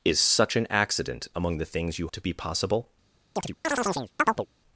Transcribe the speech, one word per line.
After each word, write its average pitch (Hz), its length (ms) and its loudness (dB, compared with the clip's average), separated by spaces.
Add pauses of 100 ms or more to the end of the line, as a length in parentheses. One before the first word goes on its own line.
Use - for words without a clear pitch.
Is 82 160 4
such - 360 4
an 113 120 4
accident 95 680 -2
among 85 240 0
the 80 60 -2
things 82 340 -2
you 85 120 -2
to - 100 -10
be 90 100 -2
possible?" 104 600 -2 (1800)